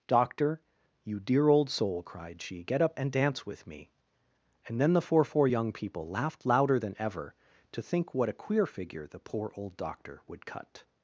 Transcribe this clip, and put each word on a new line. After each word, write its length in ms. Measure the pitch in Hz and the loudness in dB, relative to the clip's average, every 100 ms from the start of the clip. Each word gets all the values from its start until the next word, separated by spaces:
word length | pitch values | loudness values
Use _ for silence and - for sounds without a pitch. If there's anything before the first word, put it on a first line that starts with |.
| - | 4
"Doctor, 540 | 120 120 - 147 160 _ _ _ _ | 4 4 0 -2 -2 _ _ _ _
you 160 | - 104 | -10 -8
dear 280 | 98 131 151 | 0 4 6
old 220 | 147 139 | 6 4
soul," 320 | - 104 87 | 0 -2 -2
cried 400 | - 87 82 87 | -8 -12 -12 -12
she, 220 | - 90 | -10 -10
"get 180 | 87 135 | -4 2
up 160 | 160 - | 2 0
and 140 | 139 | -2
dance 340 | 135 143 131 | 2 0 0
with 220 | - - - | -10 -12 -14
me;" 240 | 76 78 _ _ _ _ _ _ _ - | -16 -18 _ _ _ _ _ _ _ -8
and 140 | 117 | 2
then 120 | 147 | 4
the 80 | 175 | 4
four 220 | - 160 | 4 4
four 240 | 143 151 | 4 4
young 280 | 135 120 113 | 4 2 -2
people 340 | - 104 87 80 | -4 -8 -8 -6
laughed 380 | 98 151 - | -4 -4 -4
louder 340 | 123 123 139 131 | 2 4 4 2
than 160 | 104 95 | 0 -4
ever 380 | 107 92 73 _ _ _ _ | -6 -6 -12 _ _ _ _
to 80 | - | -10
think 320 | - 175 175 | -2 -2 -2
what 160 | 131 113 | -2 -2
a 140 | - | -4
queer 220 | - 214 | -2 0
figure 420 | 180 - 85 80 73 | 0 -4 -10 -10 -12
the 120 | - | -16
poor 320 | - 110 107 - | -8 -6 -6 -8
old 180 | 101 | -12
doctor 460 | 87 90 - - 71 | -8 -8 -8 -16 -20
would 200 | - 85 | -16 -16
cut. 400 | - - - - _ _ | -12 -14 -14 -20 _ _